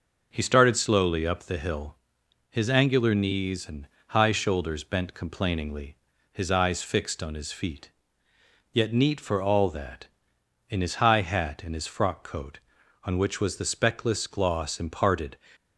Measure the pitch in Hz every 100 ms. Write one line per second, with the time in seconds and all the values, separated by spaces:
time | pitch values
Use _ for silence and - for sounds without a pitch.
0 | _ _ _ - - 131 127 113 - 104
1 | 90 82 80 87 - 85 85 73 73 -
2 | _ _ _ _ _ 120 107 131 135 127
3 | 117 104 98 98 95 92 - 76 71 _
4 | _ 110 110 104 - 92 80 78 - 92
5 | 92 - 87 - 92 82 76 73 71 -
6 | _ _ _ - 90 92 90 90 - 107
7 | - - 80 76 73 - 92 71 - _
8 | _ _ _ _ _ _ _ 117 110 117
9 | 143 147 - 101 98 104 98 76 67 -
10 | - _ _ _ _ _ _ 98 87 -
11 | 117 110 85 98 78 78 85 80 - -
12 | 98 78 - 82 69 - _ _ _ _
13 | - 90 98 - 98 - 92 - 117 -
14 | 120 101 - - 92 82 78 - 82 -
15 | 101 87 73 - _ _ _